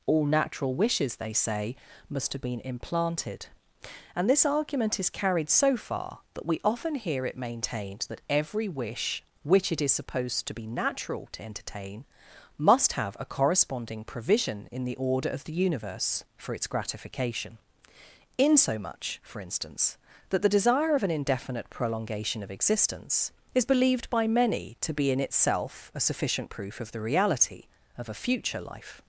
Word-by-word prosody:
All 155 -1 +3
natural 145 -3 +1
wishes, 160 - +1
they 110 -1 -7
say, 110 +2 0 0.3
must 140 -3 -2
have 140 - -7
been 125 -1 -5
implanted: 165 +7 -4 0.7
and 180 +3 0
this 285 +3 +7
argument 285 -7 0
is 185 - +1
carried 175 -6 0
so 275 - +6
far, 210 - -7
that - - -10
we 165 -2 +1
often 240 +9 0
hear 160 - -3
it 125 - -5
maintained 115 -5 -5
that - - -10
every 150 +10 0
wish, 125 - -4 0.2
which 185 +5 +4
it 165 - -1
is 140 -2 +5
supposed 125 -2 0
to - - -5
be 110 -1 -10
natural 115 - -3
to - - -9
entertain, 105 +1 -10 0.5
must - - +6
have 100 - -4
a 135 - -6
corresponding 125 -8 +2
provision 120 - 0
in 125 +1 -5
the 125 - -4
order 130 0 0
of 135 - -6
the 155 - -9
universe 155 - -1
for - - -7
its - - -3
gratification: 120 -2 -4 0.8
insomuch 270 - +4
(for - - -11
instance) - - -1 0.3
that 190 0 0
the 205 0 +5
desire 270 +9 +4
of 275 -8 +3
an 185 - 0
indefinite 135 -5 -2
prolongation 110 -2 -3
of 95 - -10
existence, 210 - +2 0.2
is 255 -2 +3
believed 255 -2 +3
by 230 -2 +2
many 225 - +1
to 160 - -1
be 145 -2 +1
in 135 +1 +1
itself 135 - +1
a - - -5
sufficient - - 0
proof 100 +5 -9
of 115 -1 -8
the 115 - -7
reality 150 - +2 0.3
of 120 -2 -9
a - - -5
future 250 - -2
life. - - -13
140 Hz, 160 wpm, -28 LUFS, -, 0.8 s, this